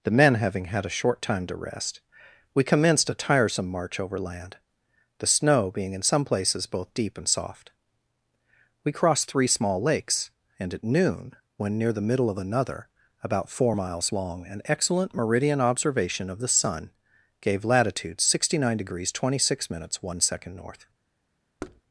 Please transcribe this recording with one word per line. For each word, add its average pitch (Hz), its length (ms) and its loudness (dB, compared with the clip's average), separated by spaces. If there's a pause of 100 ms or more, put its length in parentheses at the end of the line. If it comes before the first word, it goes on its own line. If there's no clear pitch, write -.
The 104 80 0
men 131 240 8
having 95 300 -2
had 92 200 -4
a 85 100 -6
short - 260 0
time 92 260 -2
to 87 80 -6
rest, - 460 -8 (540)
we 139 80 4
commenced 156 460 4
a - 60 -4
tiresome 110 520 2
march 90 320 -6
over 98 200 -4
land, 87 380 -8 (640)
the 104 80 -2
snow 131 420 4
being 95 240 -4
in 95 80 -6
some 143 240 2
places 95 400 0
both - 300 -6
deep 110 220 -2
and 85 120 -4
soft. - 420 -4 (1120)
We 147 80 0
crossed - 380 2
three 131 160 2
small 101 360 2
lakes, 120 500 0 (280)
and 92 140 -4
at 90 100 -8
noon, 123 520 0 (220)
when 104 200 0
near 113 160 2
the 104 80 -2
middle 120 300 2
of 95 80 -4
another 101 500 -4 (340)
about 101 260 -2
four 120 260 2
miles 92 400 -4
long, 90 340 -6
an 98 180 -12
excellent 180 480 -2
meridian 123 460 0
observation 123 680 0
of 95 100 -10
the 123 80 -6
sun 80 440 -2 (500)
gave 101 240 0
latitude 110 560 2
sixty - 320 0
nine 127 240 0
degrees 95 340 -6
twenty 131 380 0
six - 200 -4
minutes 82 320 -10
one 90 200 -6
second 90 340 -4
north. - 340 -18 (1000)